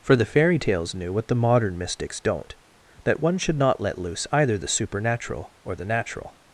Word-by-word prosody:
For 135 - +6
the 110 -4 +2
fairy 160 +9 +5
tales 85 +1 -1
knew 90 0 -6
what 110 +2 -2
the 120 - +1
modern 120 -6 +3
mystics 90 0 -5
don't - - -3 0.5
that - - +1
one 165 +4 +2
should 170 -4 0
not 135 -2 +3
let 100 -2 -3
loose 90 -2 -5
either 145 -8 +3
the - - -9
supernatural 115 +4 -2
or - - -7
the 90 - -10
natural. 115 +2 -4
115 Hz, 200 wpm, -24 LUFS, 95-135 Hz, 0.5 s, For